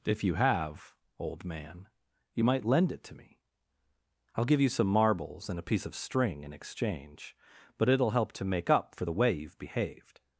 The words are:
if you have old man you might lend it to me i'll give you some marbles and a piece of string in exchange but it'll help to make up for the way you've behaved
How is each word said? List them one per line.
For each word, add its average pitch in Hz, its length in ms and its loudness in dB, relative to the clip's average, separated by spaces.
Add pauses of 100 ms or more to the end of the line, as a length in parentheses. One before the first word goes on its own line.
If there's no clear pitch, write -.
if 107 180 0
you 92 100 2
have 85 600 0 (240)
old 82 260 -6
man 82 420 -10 (460)
you 117 100 0
might 123 220 4
lend 147 260 4
it - 140 -8
to - 100 -16
me - 280 -20 (960)
i'll 117 80 2
give 139 160 4
you 135 80 4
some 110 180 2
marbles 104 640 2
and 87 100 -4
a 85 40 -6
piece - 220 -2
of 82 100 -8
string 90 500 -2
in 73 80 -12
exchange 73 840 -8 (400)
but 117 120 2
it'll 127 220 2
help 113 220 0
to - 120 -6
make 95 260 -2
up - 240 2
for 90 100 -4
the 85 100 -2
way 110 200 2
you've 76 260 -8
behaved - 640 -6 (200)